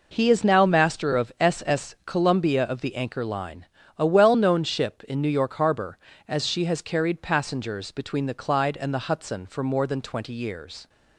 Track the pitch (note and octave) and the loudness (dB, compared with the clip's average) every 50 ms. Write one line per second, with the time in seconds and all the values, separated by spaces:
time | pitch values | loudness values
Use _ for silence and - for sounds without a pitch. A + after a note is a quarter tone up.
0 | _ _ - - A3+ A#3 A#3 F#3+ - G3+ F#3+ F#3+ G3 F#3+ F3 D#3+ D#3 E3 - - | _ _ -2 0 4 4 4 4 4 4 6 6 6 6 6 4 4 2 0 -2
1 | - D3 C3 B2 A#2+ - - _ E3 F3 F3 - - - D3 C3+ - - - _ | -2 0 0 0 -2 -4 -2 _ 0 0 0 0 -2 -2 -2 -2 -4 -12 -20 _
2 | _ - - F3+ F3 F3+ F3+ F#3+ E3 D#3+ C#3 C3 B2+ A2+ B2+ B2 - C3 - B2+ | _ -6 -2 2 2 4 4 4 2 2 2 2 0 -2 -4 -6 -6 -6 -6 -6
3 | B2+ B2 - C3+ A#2 A2 G#2 G2 F#2 E2+ D#2 F2 F2 _ _ _ - - _ - | -8 -6 -6 -6 -6 -4 -4 -6 -8 -10 -12 -16 -18 _ _ _ -20 -20 _ -2
4 | D#3 D#3+ E3+ G3 G#3 A3 A#3+ A#3 G#3+ F#3 F3 E3+ D#3 - - - C#3+ G#2+ _ _ | 0 4 6 8 8 8 6 6 4 4 4 2 0 -2 -2 -2 -2 -2 _ _
5 | - - C3+ C#3 D3 D3+ D3 C#3 C3+ B2+ - - D#3 D#3+ D#3 A#2+ G2+ E2+ - _ | -10 -6 -4 -2 0 0 2 0 0 -2 -2 0 0 0 0 -2 -6 -10 -12 _
6 | _ - - - _ - C#3+ D3+ - - - F3 F3 E3+ E3+ D3+ - - - D#3+ | _ -20 -20 -20 _ -6 -4 -4 -4 -4 -4 -2 -2 -2 -2 -4 -6 -4 -2 -2
7 | D#3+ E3+ E3+ - - - E3+ D3 C#3 - C#3+ C3 A2+ A#2 G#2+ G2 G2 - _ - | 0 0 -2 -6 -4 -2 -2 -2 -2 -2 -8 -6 -6 -6 -8 -8 -10 -8 _ -10
8 | C3 - - C#3+ C#3 C3+ A#2+ - - - D3 C#3 C3+ C#3+ D3 - C#3 C#3 C3+ B2+ | -8 -4 -4 -4 -2 -4 -6 -6 -2 0 0 2 2 0 -2 -4 -6 -4 -4 -4
9 | - - D#3+ - - - A2+ F#2+ F#2 - - - C3 C3 C3 C3+ C3+ C3+ C#3+ C3+ | -2 -4 -4 -6 -4 -8 -8 -8 -8 -10 -8 -4 -4 -2 0 0 -2 -2 -4 -6
10 | - - - A#2 G#2+ - A#2+ A#2 A#2+ A2 F#2 E2 D2+ E2 - - - _ _ _ | -6 -8 -8 -8 -8 -8 -8 -8 -6 -6 -8 -8 -12 -16 -18 -20 -20 _ _ _
11 | _ _ _ | _ _ _